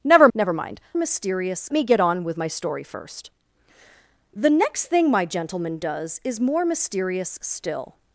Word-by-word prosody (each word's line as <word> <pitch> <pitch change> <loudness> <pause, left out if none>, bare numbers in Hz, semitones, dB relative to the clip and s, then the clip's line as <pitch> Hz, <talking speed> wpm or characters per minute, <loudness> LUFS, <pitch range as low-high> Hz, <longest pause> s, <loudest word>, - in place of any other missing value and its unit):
'Never 310 0 +10
never 210 -5 0
mind; 160 - -7
mysterious 185 - -2
me 305 +1 +2
get 235 -5 +4
on 175 0 +2
with 165 0 -5
my 160 -1 -3
story 70 - -5
first. - - -13 1.1
The 255 +9 +3
next 325 +9 +2
thing 340 -3 +3
my 195 -6 +3
gentleman 170 -1 -5
does 160 0 -6
is 250 -2 -4
more 305 +8 +1
mysterious 185 - -2
still. - - -6
185 Hz, 155 wpm, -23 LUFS, -, 1.1 s, Never